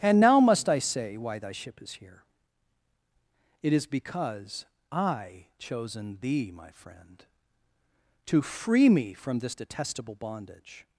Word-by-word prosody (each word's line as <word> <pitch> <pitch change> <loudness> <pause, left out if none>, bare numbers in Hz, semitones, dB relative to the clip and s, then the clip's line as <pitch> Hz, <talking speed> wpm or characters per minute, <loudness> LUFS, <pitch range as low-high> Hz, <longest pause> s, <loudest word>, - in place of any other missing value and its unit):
"And 205 0 +6
now 245 +5 +9
must 225 -7 +5
I - - +4
say 115 -6 -4
why 115 -2 -7
thy 100 -2 -12
ship - - -13
is - - -12
here? - - -21 1.4
It 150 0 +1
is 150 -1 +2
because 130 - -7 0.2
I 90 -1 -4
chosen 110 -4 -10
thee, 130 -4 -3
my 85 -2 -19
friend, 90 +1 -24 1.0
to 155 - +3
free 240 - +4
me 135 - +3
from 125 +5 -5
this 125 +1 -7
detestable 125 -5 -8
bondage." 110 -2 -14
115 Hz, 135 wpm, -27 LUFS, 100-150 Hz, 1.4 s, now